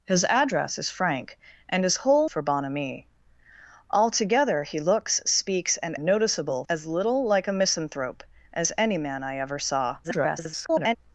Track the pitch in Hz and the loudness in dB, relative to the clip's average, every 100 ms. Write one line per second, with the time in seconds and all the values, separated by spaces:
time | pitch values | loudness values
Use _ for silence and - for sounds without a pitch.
0 | - 185 - 233 285 165 143 - - - | 2 2 4 2 2 0 -2 -4 -6 -2
1 | 180 135 - - - - - 185 185 - | 0 0 -6 -18 -20 -20 -4 0 2 2
2 | 262 294 311 160 147 143 139 143 139 123 | 4 4 4 0 0 0 -2 -4 -6 -10
3 | - _ _ _ - - - - _ 202 | -16 _ _ _ -20 -20 -20 -20 _ 2
4 | 226 - 202 233 277 151 147 156 151 214 | 2 2 2 4 4 2 -2 -2 2 2
5 | - - - - - 185 175 - 170 151 | 2 -2 0 -2 0 -2 0 -4 -4 -2
6 | 160 208 214 - 147 131 135 165 156 165 | 2 2 2 -2 -2 -4 -2 -4 -2 0
7 | 220 262 240 196 190 190 190 - 156 139 | 0 0 2 2 2 0 0 0 -4 -4
8 | 127 - - - - - 170 - 220 180 | -6 -8 -20 -20 -10 -4 -2 0 0 0
9 | 147 135 135 135 135 143 - 135 123 135 | -2 -4 -6 -6 -4 -4 -2 0 0 -4
10 | 165 170 143 156 160 156 - 320 160 233 | -6 0 0 0 -8 -10 -2 0 2 -2
11 | - | -6